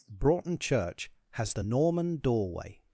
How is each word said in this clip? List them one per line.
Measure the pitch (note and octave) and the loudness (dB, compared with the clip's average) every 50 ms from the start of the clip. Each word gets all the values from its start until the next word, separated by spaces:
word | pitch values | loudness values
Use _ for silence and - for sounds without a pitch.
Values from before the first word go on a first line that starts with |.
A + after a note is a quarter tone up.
| _ - | _ -18
Broughton | G#2+ F#2+ - C#3 E3+ F3 - E3+ F3 | -6 2 4 4 4 4 0 -4 -4
Church | - - - C#3+ A#2 F2+ E2+ - - - - - _ _ _ | -4 0 0 2 2 0 -2 -6 -10 -14 -14 -14 _ _ _
has | - - A2+ F#2 | -6 -4 -4 -2
the | - A2 | -2 -4
Norman | F#2+ G#2 A#2 C3 D#3 E3+ E3+ F3 E3+ F3 E3+ | -2 0 2 2 2 2 2 0 0 -2 -2
doorway. | C#3+ - B2+ A#2+ A2+ G2+ F2+ E2+ E2 D#2+ - - - _ _ | 0 0 2 2 2 0 -2 -4 -8 -10 -10 -16 -20 _ _